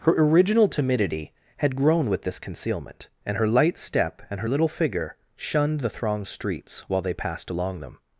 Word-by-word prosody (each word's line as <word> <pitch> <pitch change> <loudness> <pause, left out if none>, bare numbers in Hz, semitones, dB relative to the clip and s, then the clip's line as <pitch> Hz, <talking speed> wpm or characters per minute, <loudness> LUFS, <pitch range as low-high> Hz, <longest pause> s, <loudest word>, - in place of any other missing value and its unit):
Her 165 - +5
original 185 +8 +6
timidity 105 - -1 0.2
had 145 -3 +1
grown 150 -1 +3
with 95 - 0
this - - -4
concealment, - - -6 0.2
and 105 -1 -2
her 110 0 +2
light 150 +9 +4
step - - -1
and 100 - -5
her 115 +3 -3
little 145 +6 +2
figure - - -2 0.2
shunned 150 0 0
the 115 - 0
thronged 105 -2 -3
streets - - -5
while 95 0 0
they 90 -1 -2
passed 85 0 -5
along 90 +1 -3
them. - - -13
125 Hz, 185 wpm, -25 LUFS, 95-155 Hz, 0.2 s, original